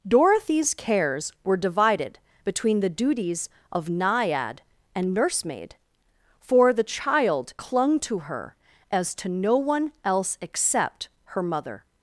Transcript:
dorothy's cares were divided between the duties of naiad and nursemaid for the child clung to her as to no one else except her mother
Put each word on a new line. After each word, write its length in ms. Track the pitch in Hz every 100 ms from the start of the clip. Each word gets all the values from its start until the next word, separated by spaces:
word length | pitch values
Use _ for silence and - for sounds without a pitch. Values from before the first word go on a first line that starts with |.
| 196
dorothy's 640 | 240 349 427 - 311 311
cares 580 | - - 208 151 139 - _
were 140 | 185 190
divided 600 | 185 175 220 196 127 - _ _
between 340 | - - 226 214
the 100 | 196
duties 600 | 160 254 247 175 170 - _ _
of 160 | 175 160
naiad 720 | 175 185 233 208 143 113 127 _ _ _
and 180 | 185 180
nursemaid 640 | 190 330 - 165 117 85 - _ _ _ _ _ _
for 340 | - 247 247
the 120 | 226
child 680 | 220 - 277 294 226 143 120 -
clung 420 | - 254 269 311
to 200 | - 202
her 340 | 143 131 69 _ _ _ _
as 220 | 190 175
to 140 | - 190
no 280 | 180 202 254
one 340 | 277 294 302 _
else 320 | 196 190 185 -
except 680 | 175 - - 247 160 _ - _ _
her 100 | 196
mother 400 | 175 156 139 98 _ _